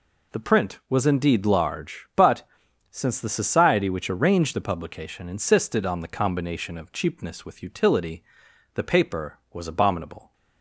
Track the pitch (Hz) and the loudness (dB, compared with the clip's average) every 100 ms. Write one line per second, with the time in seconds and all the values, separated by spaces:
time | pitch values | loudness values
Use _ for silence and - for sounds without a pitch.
0 | _ _ _ 117 - 220 101 - _ 131 | _ _ _ -10 2 2 2 -8 _ 2
1 | 135 143 143 113 104 95 80 78 78 - | 4 4 4 4 4 2 2 -4 -12 -18
2 | - - 175 117 _ _ _ _ _ - | -6 4 4 4 _ _ _ _ _ -4
3 | 131 - 113 - 107 160 170 110 95 92 | -4 -4 -6 -4 0 4 4 4 0 -2
4 | - 90 156 196 156 - - 85 82 - | -4 0 2 2 2 -2 -4 -6 -6 -10
5 | 78 - 87 95 - - - 113 95 87 | -12 -12 -12 -8 2 2 4 -2 -2 -4
6 | 82 - 101 90 87 85 - 85 82 - | -8 -2 -2 -2 -4 -8 -8 -12 -12 -4
7 | 175 - 87 - - - 92 - 214 117 | -4 -4 -12 -12 -16 -14 -16 0 2 2
8 | 85 82 _ _ _ _ _ - - 180 | -2 -10 _ _ _ _ _ -8 0 0
9 | - 82 76 - _ 87 82 78 101 87 | 0 -6 -8 -14 _ -12 -8 0 0 0
10 | 76 - _ _ _ _ | -8 -16 _ _ _ _